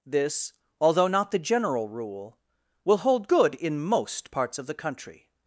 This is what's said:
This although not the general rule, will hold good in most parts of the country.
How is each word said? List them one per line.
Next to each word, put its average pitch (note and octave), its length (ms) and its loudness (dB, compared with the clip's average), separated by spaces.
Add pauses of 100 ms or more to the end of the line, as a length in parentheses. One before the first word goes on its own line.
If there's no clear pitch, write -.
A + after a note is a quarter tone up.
This C#3+ 480 -4 (280)
although E3+ 260 4
not G3 240 0
the G#3 80 0
general D#3 480 0
rule, G#2 500 -10 (480)
will G3+ 120 4
hold A#3 300 0
good G#3 280 4
in D3+ 240 -4
most - 520 -4
parts B2+ 280 -4
of C3+ 80 -12
the D3+ 80 -10
country. B2 540 -12 (180)